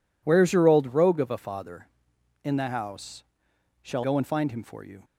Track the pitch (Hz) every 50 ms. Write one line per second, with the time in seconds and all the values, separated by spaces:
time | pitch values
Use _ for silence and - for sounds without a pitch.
0 | _ _ _ _ _ 147 160 185 185 170 - 180 165 160 156 151 139 127 120 151
1 | 170 190 180 151 131 120 123 104 - 104 98 98 92 87 87 85 - _ _ _
2 | _ _ _ _ _ _ _ _ _ 147 143 139 135 123 127 120 107 104 98 95
3 | - - - - _ _ _ _ _ _ _ _ _ _ _ _ _ - - 127
4 | 120 131 139 143 127 - 156 151 151 143 113 117 104 - - 107 101 98 98 98
5 | 95 _ _